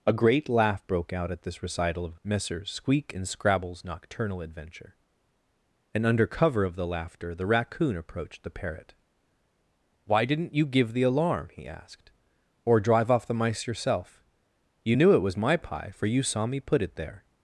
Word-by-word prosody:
A 105 - +4
great 115 +6 +4
laugh 110 -4 +3
broke 90 -2 -2
out 90 -1 -4
at 85 -1 -9
this 90 -2 -9
recital 85 0 -3
of 85 -1 -13
Messrs 100 0 -3
Squeak 140 +2 -1
and 95 0 -7
Scrabble's 90 -2 -1
nocturnal 90 +3 -7
adventure, 80 0 -15 1.0
and 110 +2 0
under 115 -1 +5
cover 140 -6 +2
of 90 -3 -3
the 90 -2 -4
laughter 85 0 -7
the 95 +2 -5
raccoon 120 - +1
approached 85 -1 -11
the - - -10
parrot. - - -10 1.1
"Why 105 +1 +4
didn't 150 +4 -2
you 155 +1 +4
give 130 -5 +2
the 125 +1 +1
alarm," 150 +7 +1
he - - -15
asked, - - -17 0.5
"or 115 -1 +6
drive 115 +3 +4
off 120 -4 +3
the 120 - -2
mice 115 0 -1
yourself? 115 -5 -3 0.6
You 115 +1 +3
knew 170 +10 +8
it - - +5
was 100 0 -2
my 150 +12 +3
pie, 105 -9 -10
for 95 - -5
you 130 +5 +2
saw 110 -2 0
me 135 +3 -4
put - - +1
it - - -5
there." - - -11
105 Hz, 180 wpm, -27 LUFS, 90-125 Hz, 1.1 s, knew